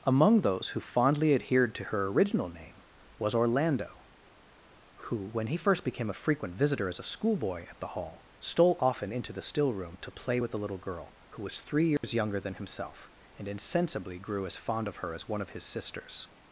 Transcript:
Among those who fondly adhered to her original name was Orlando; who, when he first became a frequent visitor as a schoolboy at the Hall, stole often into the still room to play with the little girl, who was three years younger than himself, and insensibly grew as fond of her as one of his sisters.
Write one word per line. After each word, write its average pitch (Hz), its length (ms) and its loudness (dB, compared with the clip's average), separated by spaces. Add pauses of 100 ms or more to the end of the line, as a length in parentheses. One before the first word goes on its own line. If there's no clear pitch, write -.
Among 151 340 8
those 98 320 2
who 117 100 -4
fondly 147 560 4
adhered 127 400 2
to - 100 -6
her 98 220 -2
original 139 420 2
name 82 320 -16 (380)
was 107 160 0
Orlando; 120 640 2 (960)
who, 101 320 -6
when 110 200 -4
he 143 100 -2
first 185 260 2
became 120 260 -2
a - 140 -8
frequent 104 320 0
visitor 113 340 2
as 87 80 -6
a - 80 -10
schoolboy 110 640 -2
at - 120 -20
the - 120 -6
Hall, 85 320 -8 (140)
stole 175 420 4
often 123 320 0
into 120 180 -6
the 98 120 -6
still 143 320 0
room 87 260 -8
to - 100 -12
play 123 300 -2
with 120 140 -2
the 110 60 -4
little 101 200 -4
girl, 87 380 -10 (140)
who - 120 -12
was - 180 -2
three 156 280 2
years 127 260 0
younger 107 260 0
than 95 140 -6
himself, - 560 -10 (300)
and 98 80 -8
insensibly 101 720 -2
grew 98 260 -2
as 90 100 -2
fond 113 300 -2
of 101 120 -6
her 82 180 -6
as - 120 -10
one 104 140 -2
of 95 80 -6
his - 140 -6
sisters. - 640 -8 (240)